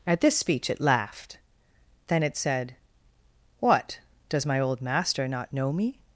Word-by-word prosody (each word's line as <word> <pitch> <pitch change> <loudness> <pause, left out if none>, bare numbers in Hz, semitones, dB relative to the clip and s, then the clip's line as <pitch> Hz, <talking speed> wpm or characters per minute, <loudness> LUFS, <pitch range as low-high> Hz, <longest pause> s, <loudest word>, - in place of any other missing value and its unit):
At 170 0 +2
this 300 0 +6
speech 165 - 0
it - - -3
laughed; - - 0 0.7
then 165 -2 +2
it 150 - -1
said, 130 -3 -2 0.8
'What, - - +3 0.3
does 145 -1 -1
my 135 -2 +1
old 130 -1 -1
master 135 +1 0
not 125 0 -6
know 135 0 -1
me? 225 - -3
140 Hz, 155 wpm, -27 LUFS, 130-170 Hz, 0.8 s, this